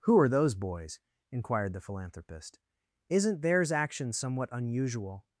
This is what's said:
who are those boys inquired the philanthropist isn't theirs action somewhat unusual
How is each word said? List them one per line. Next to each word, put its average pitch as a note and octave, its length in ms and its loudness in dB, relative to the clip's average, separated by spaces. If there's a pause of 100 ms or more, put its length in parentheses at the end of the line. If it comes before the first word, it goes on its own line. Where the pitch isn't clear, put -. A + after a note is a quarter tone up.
who A3+ 160 6
are C#3+ 120 8
those C3+ 260 4
boys F2+ 440 -6 (320)
inquired G#2+ 420 -2
the F#2 80 -8
philanthropist F2 760 -12 (500)
isn't G3 320 0
theirs E3+ 300 2
action D3 420 -2
somewhat B2+ 380 -2
unusual A#2+ 760 -4 (160)